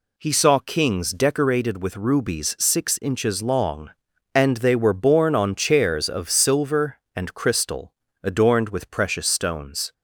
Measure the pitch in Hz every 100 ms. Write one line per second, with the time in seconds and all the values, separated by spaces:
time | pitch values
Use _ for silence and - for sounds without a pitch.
0 | _ _ 156 143 156 135 - 170 139 95
1 | 85 92 139 147 135 123 117 95 92 101
2 | 110 143 98 80 73 - - 175 - -
3 | 139 127 113 95 113 131 92 76 76 _
4 | _ _ _ 135 135 117 123 123 113 95
5 | 135 156 160 135 101 95 - 151 98 78
6 | - 98 87 - - 143 139 147 147 -
7 | _ - 92 - 123 - - 67 - _
8 | _ _ 98 95 113 117 107 95 - -
9 | 98 - - - 92 80 71 73 - _